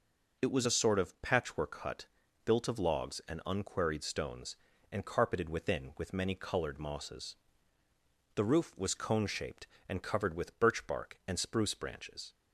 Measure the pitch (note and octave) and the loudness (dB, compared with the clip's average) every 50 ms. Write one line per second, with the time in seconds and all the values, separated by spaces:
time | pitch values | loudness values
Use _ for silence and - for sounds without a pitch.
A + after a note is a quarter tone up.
0 | _ _ _ _ _ _ _ _ - B2+ B2+ C3+ A#2+ A#2+ - - - A2+ G#2 G2 | _ _ _ _ _ _ _ _ 0 2 4 4 4 4 2 4 4 6 6 6
1 | F2+ - - _ - - C3+ A#2+ - - - - D#2 - - - - - B1+ - | 2 0 -4 _ 0 4 4 4 4 0 -2 -4 -4 -4 -4 -8 -6 -6 -6 -6
2 | - _ _ _ _ _ _ _ _ - A2+ A#2+ - - A#2 G#2+ F2+ E2 D2+ C2+ | -12 _ _ _ _ _ _ _ _ 2 2 4 4 -2 -2 2 2 2 2 2
3 | B1+ C2+ - - - - E2 D#2+ - - F#2+ G2+ G#2 - - - F2 D#2+ D#2 D2+ | -2 -4 -8 -12 -8 -8 -8 -8 -4 -2 -2 -2 -2 -2 0 0 2 2 0 -2
4 | - - - - D#2 C#2 B1 B1 B1 - - _ _ _ _ _ _ _ - G2+ | -6 -4 -2 -2 -2 -2 -6 -8 -12 -12 -14 _ _ _ _ _ _ _ -6 -6
5 | - - - - A#2+ - - F2+ E2+ D#2+ E2 E2+ - - F#2+ D2+ C2 B1+ - - | -6 -2 2 2 2 2 2 -4 -2 -2 -2 -2 0 0 0 0 -2 -8 -8 -8
6 | E2 - - F#2 F#2 F#2+ F#2+ - - - - F#2 D#2+ D2+ C#2 C#2+ D2+ D2 D2 C#2+ | -6 -4 -2 -2 0 0 -2 -4 -4 -2 0 0 0 -2 -4 -6 -6 -6 -6 -6
7 | - - C2 B1+ - - - _ _ _ _ _ _ _ _ _ _ _ _ _ | -8 -10 -10 -10 -12 -12 -12 _ _ _ _ _ _ _ _ _ _ _ _ _
8 | _ _ _ _ _ _ _ - G#2 G#2 C#3+ E3+ D#3+ - - - F#2+ F#2 - - | _ _ _ _ _ _ _ 0 4 4 4 4 2 0 -6 -4 -2 -2 -2 -2
9 | - - A2 A2 G#2 F#2+ - - - B1+ - - - _ - - _ - F#2+ F2+ | 0 2 2 2 2 0 -2 -4 -6 -6 -8 -12 -20 _ -20 -20 _ -6 -6 -6
10 | - - - G2+ G#2 F#2+ D#2+ E2+ E2 - _ _ A#2 A2+ - - - - D2+ A#1+ | -4 -2 -2 0 0 0 0 -2 -6 -6 _ _ 6 6 6 4 -4 -4 -4 -4
11 | - - - _ _ - F#2 - - - - A#2 G#2+ F#2+ - _ - C2+ - - | -4 -10 -16 _ _ -4 -2 -2 -4 -2 0 0 0 0 0 _ -6 -8 -6 -10
12 | - - - - - - _ _ _ _ | -14 -14 -14 -14 -14 -14 _ _ _ _